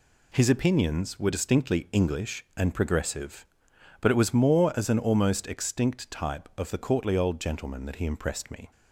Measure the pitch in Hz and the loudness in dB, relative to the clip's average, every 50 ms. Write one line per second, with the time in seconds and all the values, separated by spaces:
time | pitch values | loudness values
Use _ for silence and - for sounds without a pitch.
0 | _ _ _ _ _ _ - - 123 120 131 123 - 175 190 156 95 80 76 82 | _ _ _ _ _ _ 0 2 4 4 4 4 2 2 2 4 2 2 0 -2
1 | 95 - - - 104 98 - 87 - - 123 147 131 - 92 85 - - - 104 | -4 -4 -6 -2 -2 -2 0 -2 0 2 2 2 2 2 -2 -2 -2 0 2 2
2 | 95 76 71 73 104 - - - _ _ _ - 92 87 - - 98 - 90 80 | 2 2 2 -2 -6 -8 -10 -14 _ _ _ -2 -2 -2 2 0 0 2 2 0
3 | - - - 73 71 71 - - - _ _ _ _ _ _ _ - - - _ | 0 -2 -8 -8 -10 -10 -12 -20 -20 _ _ _ _ _ _ _ -20 -20 -18 _
4 | - 113 120 120 113 - - 120 127 139 156 170 175 165 - 120 104 - 113 110 | 2 4 4 4 2 4 4 4 4 6 4 4 4 2 0 -2 0 0 0 0
5 | - 113 110 107 101 98 95 - - - 92 - - - - - 120 127 127 - | 2 2 2 4 4 2 2 0 -4 -8 -10 -8 -8 -8 -2 -2 -2 -2 -2 -6
6 | - _ - - 85 76 71 76 - - _ - 90 - - 87 - - 127 131 | -14 _ -10 -6 -6 -6 -6 -8 -12 -14 _ -8 -8 -6 -6 -10 -2 -2 -2 0
7 | - 104 95 92 90 90 85 80 - 82 78 - - 67 67 67 65 71 71 - | 2 0 0 2 2 0 -2 -4 -4 -6 -6 -6 -8 -10 -10 -10 -10 -12 -8 -6
8 | 87 78 76 - - - - - - - - - 95 - _ _ _ _ | -4 -4 -4 -4 -4 -6 -6 -6 -12 -14 -16 -16 -16 -20 _ _ _ _